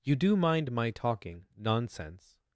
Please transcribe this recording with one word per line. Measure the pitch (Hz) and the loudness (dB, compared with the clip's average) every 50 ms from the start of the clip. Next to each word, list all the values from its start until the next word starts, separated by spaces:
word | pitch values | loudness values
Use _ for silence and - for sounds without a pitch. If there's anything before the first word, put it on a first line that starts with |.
| _ | _
You | 135 143 | 0 2
do | 127 175 196 208 | 4 4 4 4
mind | 196 170 165 160 160 156 131 | 4 4 2 2 2 0 -2
my | 120 117 117 117 | -2 -2 -2 -2
talking | 107 - - 120 113 107 - 92 85 87 - _ _ | -2 -2 -2 -2 -2 -2 -6 -14 -14 -14 -18 _ _
nonsense | 98 104 110 110 117 120 113 - - 80 78 87 98 _ _ _ _ _ _ _ | -6 -2 0 0 0 0 -4 -8 -12 -12 -12 -14 -18 _ _ _ _ _ _ _